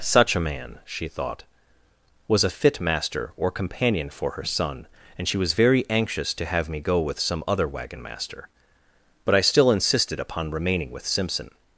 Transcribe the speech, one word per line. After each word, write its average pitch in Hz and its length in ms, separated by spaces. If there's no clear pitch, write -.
Such - 320
a 92 40
man, 65 440
she - 240
thought, - 360
was 107 160
a 95 60
fit - 320
master 78 560
or 90 140
companion 95 580
for 71 220
her - 120
son, 71 440
and 92 120
she - 100
was 90 160
very 123 380
anxious 107 420
to 82 120
have 82 220
me 78 120
go 87 200
with 73 200
some 80 280
other 95 200
wagon 64 340
master; - 480
but 101 100
I 98 60
still 127 320
insisted - 480
upon 78 320
remaining 80 380
with 62 160
Simpson. 82 440